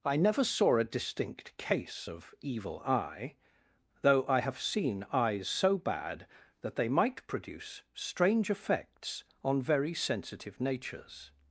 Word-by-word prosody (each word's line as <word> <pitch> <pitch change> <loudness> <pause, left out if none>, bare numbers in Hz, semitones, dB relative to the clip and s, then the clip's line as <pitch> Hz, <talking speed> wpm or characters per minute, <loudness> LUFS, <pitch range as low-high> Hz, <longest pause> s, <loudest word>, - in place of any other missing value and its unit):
I 140 0 +1
never 210 - +5
saw 220 - +5
a 115 - +4
distinct 115 - -5
case - - -2
of 85 0 -12
evil 120 -8 -6
eye, - - -1 0.7
though 140 -1 +6
I 130 -2 +4
have 130 0 -4
seen 105 - -1
eyes 110 -8 +1
so 190 +1 +3
bad - - -4 0.3
that - - -6
they - - +1
might 220 - +2
produce 415 -1 -8
strange 220 - +2
effects 205 0 -3 0.2
on 135 0 +2
very 150 +4 +2
sensitive 160 - -4
natures. 130 - -5
140 Hz, 135 wpm, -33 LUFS, 125-205 Hz, 0.7 s, though